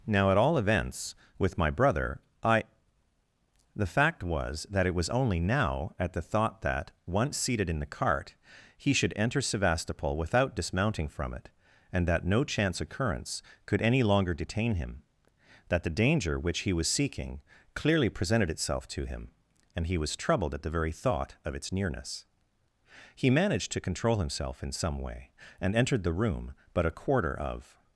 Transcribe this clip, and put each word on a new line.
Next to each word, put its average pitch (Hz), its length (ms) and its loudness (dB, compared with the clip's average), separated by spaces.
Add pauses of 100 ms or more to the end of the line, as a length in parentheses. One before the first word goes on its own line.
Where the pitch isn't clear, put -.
Now, 98 240 6
at 95 60 6
all 147 200 6
events, 95 580 0 (220)
with 92 220 0
my 80 100 4
brother," 73 500 2 (220)
I 113 220 4 (1120)
The 104 100 2
fact 143 380 0
was 76 460 -2
that 95 180 2
it 87 80 0
was 87 140 0
only 117 300 0
now, 85 600 0
at 90 140 -2
the 80 100 -4
thought - 380 -2
that, 67 300 -2 (140)
once 104 320 -2
seated 104 320 0
in 80 100 0
the 73 60 -2
cart, 82 500 -2 (420)
he 143 160 2
should 101 220 2
enter 107 260 0
Sevastopol 82 760 0
without 120 380 0
dismounting 92 520 -2
from 65 260 -6
it, 62 160 -14 (440)
and 87 140 2
that 82 180 2
no 104 180 4
chance 101 380 -2
occurrence - 600 -6 (220)
could 98 160 0
any 117 200 4
longer 101 320 4
detain 107 420 -2
him, 64 280 -6 (680)
that 87 140 2
the 80 140 -2
danger 107 420 2
which 85 200 -2
he 98 140 -2
was 82 140 0
seeking 69 540 -4 (340)
clearly 147 340 2
presented 104 400 0
itself 69 380 -4
to - 180 -6
him, 58 240 -10 (460)
and 87 100 -2
he 87 140 0
was 76 160 -2
troubled 90 400 0
at 71 80 -10
the 80 60 -4
very 80 220 -2
thought 78 440 -4 (100)
of 73 80 -4
its - 180 -8
nearness. 90 540 -4 (880)
He 135 140 2
managed 147 440 2
to 98 80 -4
control 110 380 0
himself 69 440 -4
in 71 80 -6
some 73 260 -4
way, 62 320 -10 (320)
and 95 140 0
entered 120 280 2
the 85 160 0
room; 65 360 -2 (180)
but 85 140 2
a 80 40 2
quarter 110 440 0
of. 62 420 -8 (180)